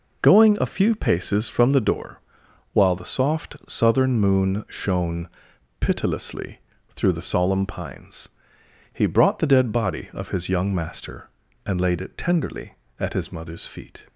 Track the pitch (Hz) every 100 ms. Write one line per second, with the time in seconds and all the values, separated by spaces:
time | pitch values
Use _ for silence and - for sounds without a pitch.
0 | _ _ 139 196 220 208 123 - 208 220
1 | - 87 - 101 110 - 123 139 101 -
2 | - - _ _ _ _ _ 110 95 90
3 | - - 135 160 - - - - 117 120
4 | 131 120 98 95 95 98 - - - 90
5 | 87 85 85 - _ _ _ _ - 180
6 | 95 76 - - - - _ _ _ -
7 | 101 87 - 95 92 98 95 - 80 50
8 | 87 - - _ _ _ _ _ _ -
9 | 101 98 160 - 147 131 127 113 107 78
10 | - - 104 92 87 90 98 92 78 -
11 | - 60 - _ _ _ - 90 90 87
12 | - - - 175 104 - - _ _ _
13 | 98 98 85 85 82 85 - - 60 -
14 | -